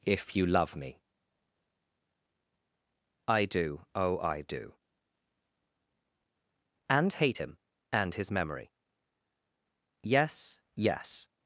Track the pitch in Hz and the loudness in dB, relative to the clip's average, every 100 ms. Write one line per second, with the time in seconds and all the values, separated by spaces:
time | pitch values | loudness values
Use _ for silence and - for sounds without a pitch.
0 | - 98 - 98 90 90 80 76 67 - | 2 0 0 0 4 4 2 -4 -12 -14
1 | _ _ _ _ _ _ _ _ _ _ | _ _ _ _ _ _ _ _ _ _
2 | _ _ _ _ _ _ _ _ _ _ | _ _ _ _ _ _ _ _ _ _
3 | _ _ - 110 101 92 80 73 - 98 | _ _ 2 2 4 2 0 -4 -6 0
4 | 92 90 85 76 71 64 - _ _ _ | 0 2 -2 -4 -6 -10 -10 _ _ _
5 | _ _ _ _ _ _ _ _ _ _ | _ _ _ _ _ _ _ _ _ _
6 | _ _ _ _ _ _ _ _ - 135 | _ _ _ _ _ _ _ _ 0 2
7 | 185 - 147 - 67 65 _ _ _ 110 | 2 2 0 0 -8 -10 _ _ _ 0
8 | 95 92 98 98 80 69 55 _ _ _ | 0 -2 -2 -2 -2 -6 -12 _ _ _
9 | _ _ _ _ _ _ _ _ _ _ | _ _ _ _ _ _ _ _ _ _
10 | 107 135 151 - - - _ - 107 - | 0 2 2 -2 -6 -12 _ -2 0 0
11 | - - - _ | -6 -10 -12 _